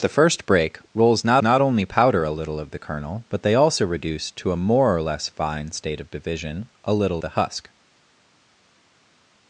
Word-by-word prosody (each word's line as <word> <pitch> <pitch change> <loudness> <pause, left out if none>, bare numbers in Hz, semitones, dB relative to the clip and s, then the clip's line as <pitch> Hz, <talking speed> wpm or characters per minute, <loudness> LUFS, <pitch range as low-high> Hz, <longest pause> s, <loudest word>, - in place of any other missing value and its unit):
The - - +1
first 160 +3 +3
break 80 - +2 0.2
rolls 115 0 +4
not 125 +4 +5
not 125 +3 +4
only 125 -7 +3
powder 80 - +3
a 75 - -3
little 75 0 -6
of 75 -2 -11
the - - -9
kernel, 80 +9 -9
but 100 - -6
they 105 +1 +3
also 150 0 +4
reduce 80 -3 -5
to - - -5
a 90 - -1
more 115 +4 +3
or - - -2
less 75 -2 -3
fine 75 -1 -6
state 75 -2 -6
of - - -15
division 85 +4 -8 0.2
a 100 - -1
little 95 -6 0
the - - -7
husk. - - -3
90 Hz, 190 wpm, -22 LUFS, 80-115 Hz, 0.2 s, not